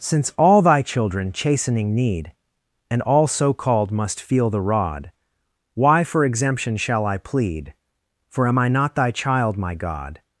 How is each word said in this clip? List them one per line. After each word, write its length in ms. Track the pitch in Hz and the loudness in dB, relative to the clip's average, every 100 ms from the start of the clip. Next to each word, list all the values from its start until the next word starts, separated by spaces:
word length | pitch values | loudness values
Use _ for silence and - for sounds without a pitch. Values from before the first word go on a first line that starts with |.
Since 300 | - 156 135 | 0 -2 0
all 280 | - 165 208 | 2 6 6
thy 180 | 175 143 | 6 4
children 500 | 131 127 107 95 95 | 2 -2 0 -2 -4
chastening 600 | - 147 143 - 117 104 | -4 -2 0 0 -2 0
need, 400 | 110 123 87 76 _ _ _ _ _ _ | 0 0 -2 -6 _ _ _ _ _ _
And 140 | 120 | -4
all 240 | 117 143 151 | 2 2 2
so 260 | - 143 | 0 -2
called 380 | 131 135 113 101 | 0 0 0 0
must 280 | 107 104 - | -2 -4 -8
feel 300 | - 127 117 | -2 0 0
the 100 | 101 | 0
rod, 520 | 95 107 90 73 73 _ _ _ _ _ _ | 0 0 -2 -6 -14 _ _ _ _ _ _
Why 280 | - 139 160 | 0 4 4
for 220 | 170 165 | 2 0
exemption 500 | 139 113 135 131 - 110 | 0 0 -2 -2 -4 -4
shall 280 | - 113 | -2 -2
I 140 | 104 98 | -2 -4
plead, 560 | - 139 107 78 73 - _ _ _ _ _ | -4 -2 -2 -4 -10 -20 _ _ _ _ _
For 200 | - 123 | -2 0
am 100 | 127 | 2
I 100 | 123 | 2
not 280 | 131 143 | 0 0
thy 160 | - 123 | 0 -2
child, 460 | - 139 131 113 101 | -2 -2 0 0 -2
my 180 | 90 | -6
God? 440 | 85 87 76 69 76 _ _ | -6 -8 -8 -10 -16 _ _